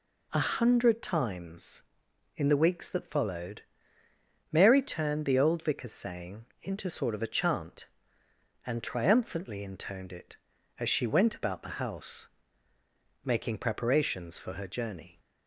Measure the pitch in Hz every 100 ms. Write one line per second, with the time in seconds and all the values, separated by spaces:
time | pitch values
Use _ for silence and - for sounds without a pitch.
0 | _ _ _ - - - 240 240 240 226
1 | - 165 120 90 85 85 - - _ _
2 | _ _ _ - 143 143 165 175 - 185
3 | - 151 107 87 90 110 _ _ _ _
4 | _ _ _ _ _ 151 202 277 277 -
5 | 151 151 147 131 151 165 160 - 113 -
6 | 98 90 87 107 - _ - 196 180 -
7 | 127 107 110 - 175 120 80 - - _
8 | _ _ _ _ _ _ - 117 - 120
9 | 127 240 - 170 - 101 98 95 - 95
10 | 92 90 - - _ _ _ - 117 -
11 | 117 143 220 - 107 92 85 - 123 85
12 | - - - _ _ _ _ _ _ _
13 | _ _ 131 117 - 107 117 107 120 147
14 | 143 92 85 - - 95 95 - 117 90
15 | 78 _ _ _